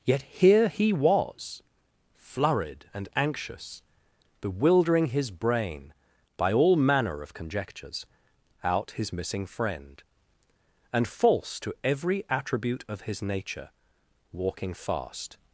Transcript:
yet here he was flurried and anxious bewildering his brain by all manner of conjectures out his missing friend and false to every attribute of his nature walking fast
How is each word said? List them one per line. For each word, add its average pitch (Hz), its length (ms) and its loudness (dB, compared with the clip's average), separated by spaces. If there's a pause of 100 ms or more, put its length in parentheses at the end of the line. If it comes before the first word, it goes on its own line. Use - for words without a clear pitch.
yet 139 200 0
here 208 440 6
he 214 240 0
was 160 680 0 (560)
flurried 107 760 -2
and 98 220 -6
anxious - 680 -6 (580)
bewildering 165 680 4
his 127 240 -2
brain 90 640 -2 (440)
by 90 140 2
all 156 240 6
manner 131 460 2
of 73 120 -14
conjectures - 720 -8 (580)
out 90 280 0
his - 220 -6
missing 95 320 -6
friend 78 560 -6 (920)
and 117 160 2
false - 520 2
to - 140 -6 (100)
every 165 460 -2
attribute 123 580 -2
of 104 140 -8
his 104 200 -6
nature 98 480 -6 (640)
walking 92 420 -4
fast - 640 -8 (160)